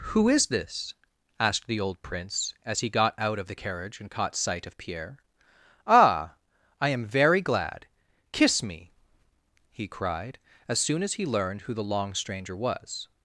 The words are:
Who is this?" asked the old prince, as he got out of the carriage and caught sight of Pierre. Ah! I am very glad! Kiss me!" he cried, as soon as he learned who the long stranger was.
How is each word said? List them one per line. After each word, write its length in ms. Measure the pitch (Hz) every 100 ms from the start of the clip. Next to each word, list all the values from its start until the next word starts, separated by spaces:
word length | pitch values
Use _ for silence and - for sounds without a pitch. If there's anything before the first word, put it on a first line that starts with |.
Who 220 | - 220 220
is 200 | 294 -
this?" 460 | 110 - - - - _ _ _ _
asked 280 | 110 - -
the 120 | 110
old 220 | 98 90
prince, 520 | - 90 95 - - -
as 160 | 113 107
he 80 | 117
got 240 | 110 110 -
out 220 | 110 107
of 100 | 95
the 80 |
carriage 460 | 98 107 87 95 -
and 120 | 101
caught 240 | - 98
sight 320 | - - 87 92
of 100 | -
Pierre. 400 | - 82 82 139 _ _ _ _ _ _
Ah! 500 | - 240 170 82 78 _ _ _ _ _
I 100 | 143
am 140 | 127
very 380 | 110 131 147 185
glad! 460 | 175 110 85 50 - _ _ _ _
Kiss 280 | - - -
me!" 300 | 110 82 90 _ _ _ _ _ _ _ _
he 160 | - 101
cried, 500 | - 95 82 110 - _ _ -
as 140 | 117
soon 200 | - 156
as 120 | 196
he 120 | - 185
learned 360 | 110 95 101
who 120 | -
the 80 | 110
long 320 | 104 101 98
stranger 440 | 95 - 95 92 92
was. 500 | 123 - - - - _